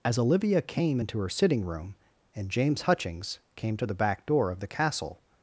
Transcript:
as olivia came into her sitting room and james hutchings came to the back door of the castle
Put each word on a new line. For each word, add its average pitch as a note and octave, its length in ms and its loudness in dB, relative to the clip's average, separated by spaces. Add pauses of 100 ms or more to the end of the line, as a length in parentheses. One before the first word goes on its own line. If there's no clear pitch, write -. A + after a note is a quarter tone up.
as A#2+ 140 2
olivia F3+ 460 4
came D3+ 360 0
into A#2 220 -2
her G2 100 -2
sitting C#3 360 2
room E2+ 300 -8 (400)
and G2 160 -6
james C3+ 320 2
hutchings F#2+ 560 -2 (160)
came A2+ 220 -2
to A#2 100 -2
the G#2 80 -4
back G2+ 300 0
door C#3 240 2
of F2+ 120 -6
the G2+ 60 -6
castle - 540 -4 (220)